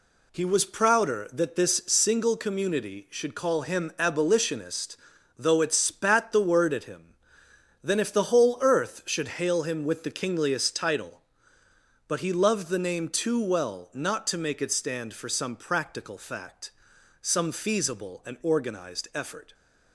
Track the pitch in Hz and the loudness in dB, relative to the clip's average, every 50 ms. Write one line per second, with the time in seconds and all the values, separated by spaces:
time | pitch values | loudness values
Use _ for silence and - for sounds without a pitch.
0 | _ _ _ _ _ _ _ - 180 180 196 190 - - - - 220 226 226 233 | _ _ _ _ _ _ _ -4 0 2 4 2 2 0 0 2 4 4 6 4
1 | 208 147 120 104 104 - 139 127 170 165 - - 180 170 - - - - - - | 4 0 -2 -4 -6 -10 -2 -2 -2 0 2 2 2 2 2 -2 -2 0 2 2
2 | - 202 226 233 220 233 226 226 - 214 196 196 196 190 165 135 113 101 98 101 | 2 2 2 2 2 0 0 0 -2 -4 -2 -2 -2 0 -2 -2 -4 -6 -12 -12
3 | - _ - - - 143 - - 170 170 165 156 135 - 180 185 170 156 - - | -14 _ -10 -8 -8 -8 -8 -4 -2 -2 -2 -2 -2 -2 -2 -2 -2 -4 -2 0
4 | 165 170 156 151 156 160 214 - - - 147 113 92 87 - - - - - _ | 0 2 2 2 4 4 4 4 4 0 -4 -6 -8 -10 -8 -8 -8 -10 -12 _
5 | - - _ _ _ _ _ - 123 156 165 160 160 151 - - - - - _ | -20 -20 _ _ _ _ _ -2 2 2 4 4 4 2 2 0 0 0 -2 _
6 | - 196 214 226 226 - - 214 202 175 170 170 170 160 139 113 - - 95 85 | 2 4 4 2 2 2 2 2 4 6 6 6 6 4 0 -4 -6 -10 -16 -18
7 | 82 85 _ _ _ _ - - - _ - _ _ _ _ _ - 143 202 214 | -20 -20 _ _ _ _ -20 -20 -20 _ -20 _ _ _ _ _ -2 0 0 0
8 | 202 - - 208 196 - 240 240 240 247 240 240 262 262 262 165 120 - - - | 0 2 2 0 2 6 6 6 6 6 4 4 4 4 4 4 2 -2 -10 -14
9 | - - - 165 143 117 - - 175 175 175 170 147 165 165 160 147 147 160 160 | -8 -6 -4 -4 -4 -6 -4 -2 0 2 2 0 0 -2 -2 -2 0 -2 -2 -2
10 | - 147 - - 185 190 185 165 151 143 135 120 - - - - 180 165 156 123 | -4 -8 -6 -4 -4 -2 0 0 0 0 0 0 -2 -2 -2 -2 -2 0 -2 -2
11 | 95 85 87 _ _ _ _ _ _ _ _ _ _ _ _ _ _ _ _ _ | -4 -10 -16 _ _ _ _ _ _ _ _ _ _ _ _ _ _ _ _ _
12 | _ _ 156 131 175 185 180 175 190 208 226 202 180 156 185 180 180 180 175 170 | _ _ -6 -4 -2 -2 2 4 4 4 4 2 -2 -4 -2 -2 0 -2 -2 -2
13 | 165 156 - - - 226 240 240 220 185 180 170 147 113 98 90 90 - - 127 | -4 -2 -4 -2 0 0 0 0 2 2 2 2 0 -2 -4 -8 -14 -14 -10 -4
14 | 151 185 220 - - - - 175 160 151 139 - 139 127 - - - 143 127 123 | -2 -2 -2 -2 -2 -4 -4 -2 -2 -4 -2 -2 -4 -2 -2 -4 -4 -4 -6 -6
15 | 117 110 104 - - 120 - - 143 123 117 - - - 180 170 147 - - 123 | -8 -10 -12 -12 -8 -6 -4 -4 -4 -4 -6 -10 -6 -2 -2 -2 -2 -4 -10 -12
16 | - - 101 92 - - 131 104 90 90 _ _ - - _ _ _ _ _ _ | -12 -12 -14 -14 -10 -10 -10 -10 -10 -14 _ _ -20 -20 _ _ _ _ _ _
17 | _ _ _ _ - - - 180 170 160 135 - - 214 220 202 147 131 120 98 | _ _ _ _ -4 -2 0 0 0 -2 -6 -4 -4 -2 0 0 -2 -2 -4 -6
18 | 104 92 90 - _ 120 127 - - 165 156 156 123 123 107 95 90 90 90 - | -10 -12 -14 -14 _ -14 -14 -6 0 2 2 2 0 -4 -8 -10 -14 -10 -10 -10
19 | - - - 151 131 - - - - _ _ _ _ _ _ _ _ _ | -10 -8 -8 -8 -8 -8 -12 -16 -18 _ _ _ _ _ _ _ _ _